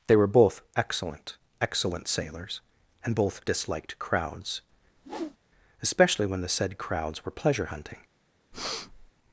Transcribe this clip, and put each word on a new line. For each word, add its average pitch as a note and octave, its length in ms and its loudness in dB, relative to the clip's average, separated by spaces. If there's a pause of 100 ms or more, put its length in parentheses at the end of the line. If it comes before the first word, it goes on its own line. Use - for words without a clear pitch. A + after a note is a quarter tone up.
They A2+ 80 8
were G#2 120 8
both G#2 340 6 (140)
excellent - 600 -4 (260)
excellent F2 460 -4
sailors, D#2+ 520 -6 (460)
and A#2 80 -2
both G#2 320 0
disliked - 540 -4
crowds, E2+ 640 -4 (1200)
especially E3+ 420 4
when F#2+ 160 -2
the F2+ 80 -4
said F#2+ 300 -2
crowds D#2+ 480 -4
were - 60 -8
pleasure A2+ 340 0
hunting. - 320 -12 (1300)